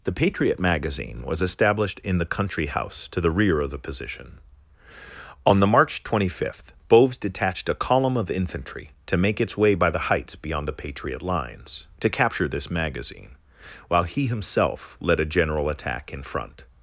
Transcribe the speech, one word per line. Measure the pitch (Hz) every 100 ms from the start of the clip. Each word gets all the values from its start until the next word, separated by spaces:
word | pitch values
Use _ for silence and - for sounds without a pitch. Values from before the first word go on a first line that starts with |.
The | - 90
Patriot | 170 - 139 -
magazine | 92 80 73 71 52 55 62
was | 80
established | 92 - 107 104 101 -
in | 101 90
the |
country | 85 - 98 -
house | 71 - - - -
to | -
the | 85
rear | 85 104 78
of | 71
the | 69
position. | - 69 53 - 64 62 - - _ _ - - - - - -
On | - 98
the | 101
March | 120 151 -
twenty | - 110 95 -
fifth | - - - - -
Boves | 117 131 123
detached | 101 - 95 90 -
a |
column | 76 - 131 131
of | 127 87
infantry | 76 90 73 65 - - - -
to | 87
make | 98 107
its | 117 -
way | 104
by | 95 87
the | 82 -
heights | 85 - -
beyond | 76 76 73
the | 71
Patriot | 76 69 71 65
lines, | 90 87 62 55 - - - -
to | 113
capture | - 120 - 78
this | 71 -
magazine, | 85 80 64 58 50 52 - _ _ - - -
while | 87
he | 85 - 131
himself | 92 - - 87 - - -
led | 85 80
a |
general | 78 87 78 78 73
attack | 73 67 64 -
in | 69
front. | 67 69 53 - - _